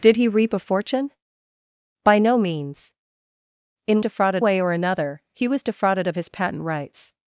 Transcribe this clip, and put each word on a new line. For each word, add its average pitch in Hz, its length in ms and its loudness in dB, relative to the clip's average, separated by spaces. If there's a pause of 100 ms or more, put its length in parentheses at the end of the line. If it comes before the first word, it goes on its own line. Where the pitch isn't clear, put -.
Did 220 140 6
he 233 120 2
reap 220 240 0
a 202 60 -2
fortune? 233 540 -4 (920)
By 208 140 6
no 226 180 4
means! 156 560 -4 (920)
In 214 160 2
defrauded 190 460 0
way 190 200 2
or 180 120 0
another, 170 500 -2 (100)
he - 140 -4
was 269 160 -2
defrauded 190 460 -2
of 160 80 -4
his 170 120 -6
patent 170 360 -6
rights. 156 480 -8 (200)